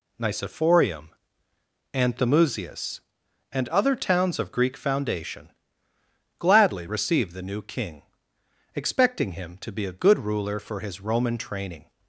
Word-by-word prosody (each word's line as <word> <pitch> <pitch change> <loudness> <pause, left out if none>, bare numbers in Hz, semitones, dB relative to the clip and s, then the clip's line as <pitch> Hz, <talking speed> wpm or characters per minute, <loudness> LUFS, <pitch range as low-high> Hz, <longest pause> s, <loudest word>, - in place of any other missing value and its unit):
Nicephorium, 140 - +1 0.8
Anthemusias, 125 - +1 0.5
and 130 -2 -2
other 205 +11 +3
towns 185 -5 +1
of - - -3
Greek 125 +2 0
foundation, 135 - -3 0.9
gladly 185 - +5
received 105 - 0
the 95 - -9
new 100 +3 -6
king, 100 - -7 0.7
expecting 250 - +1
him 90 0 -10
to 115 - -9
be 105 0 -4
a 95 - -5
good 195 - +5
ruler 105 -2 -3
for 105 0 -7
his 100 -2 -8
Roman 115 +3 0
training. 95 -7 -7
110 Hz, 120 wpm, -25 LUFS, 95-150 Hz, 0.9 s, gladly